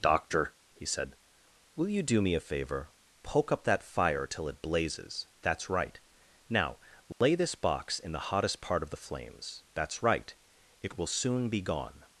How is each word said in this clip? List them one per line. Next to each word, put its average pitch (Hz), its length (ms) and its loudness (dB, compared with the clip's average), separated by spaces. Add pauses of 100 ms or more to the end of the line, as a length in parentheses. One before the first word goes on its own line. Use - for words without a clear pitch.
"Doctor," 78 540 2 (180)
he - 120 -14
said, 69 300 -4 (600)
"will 165 120 0
you 208 140 0
do 117 220 4
me 92 100 4
a 82 60 2
favor? 69 500 -4 (320)
Poke - 300 0
up 147 140 -2
that 104 180 2
fire 76 420 0
till 78 220 -6
it 69 140 -8
blazes. 80 640 -2 (160)
That's - 260 -2
right. 92 300 -2 (500)
Now 92 300 0 (280)
lay 143 280 4
this 170 180 0
box - 460 0
in 87 120 -8
the 78 220 -4
hottest 101 280 0
part 87 200 0
of 78 80 -8
the - 80 -8
flames. 57 640 -12 (140)
That's - 260 -4
right. 104 320 2 (480)
It - 160 -6
will 85 100 -2
soon 123 420 0
be 107 120 0
gone." 78 420 -4 (160)